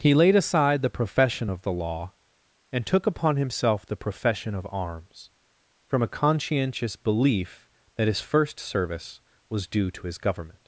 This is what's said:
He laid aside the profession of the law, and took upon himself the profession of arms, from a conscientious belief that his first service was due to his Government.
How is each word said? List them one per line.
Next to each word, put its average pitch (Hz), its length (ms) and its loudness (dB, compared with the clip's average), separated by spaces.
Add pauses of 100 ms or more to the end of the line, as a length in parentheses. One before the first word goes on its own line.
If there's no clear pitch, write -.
He 143 140 6
laid 175 200 6
aside 143 460 2
the 127 80 0
profession 120 600 0
of 92 140 -6
the 95 100 -2
law, 85 400 -4 (580)
and 123 160 -4
took 190 180 0
upon 165 300 0
himself 123 500 0
the 104 120 -6
profession 107 580 -2
of 92 160 -6
arms, 87 600 -8 (540)
from 127 160 0
a 117 60 2
conscientious 139 880 0
belief 110 760 0 (280)
that 110 100 2
his 107 140 0
first - 400 0
service - 580 -6 (300)
was 104 180 -4
due 98 240 0
to - 120 -14
his 87 140 -8
Government. 85 400 -6 (100)